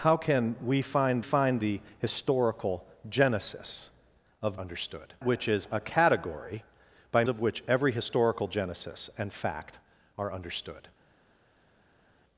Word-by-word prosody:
How 160 0 +6
can 135 -8 +2
we 135 +3 +2
find 135 -2 +2
find 135 0 +3
the 105 -3 -1 0.2
historical 115 -7 0 0.2
genesis 120 -4 +1 0.5
of 105 -3 -3
understood 90 -2 -8
which 125 -1 +1
is 105 -4 +1
a - - -1
category, - - +2 0.5
by 115 0 +6
of 120 -4 -1
which 115 - -1
every 130 +3 +4
historical 115 -2 +1
genesis 90 -3 -4
and - - -5
fact - - -6 0.4
are 100 0 -3
understood? 90 -2 -8
115 Hz, 115 wpm, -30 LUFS, 100-130 Hz, 0.5 s, How